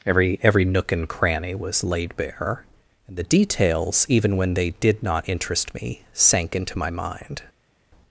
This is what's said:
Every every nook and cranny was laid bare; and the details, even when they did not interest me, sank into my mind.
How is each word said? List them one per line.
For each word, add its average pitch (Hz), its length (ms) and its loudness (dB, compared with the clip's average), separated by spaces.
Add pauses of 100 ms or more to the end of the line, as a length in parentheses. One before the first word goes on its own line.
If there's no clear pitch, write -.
Every 92 360 2
every 101 240 6
nook 92 260 0
and 82 160 -2
cranny 87 460 -2
was 90 300 -4
laid 87 340 -2
bare; 76 480 -6 (420)
and 92 100 -12
the 87 60 -4
details, 90 840 2
even 104 260 4
when 92 200 0
they 90 160 0
did 107 320 0
not 82 260 -2
interest - 460 -4
me, - 360 -10
sank - 440 2
into 92 220 -4
my 82 120 -2
mind. 87 540 -10 (680)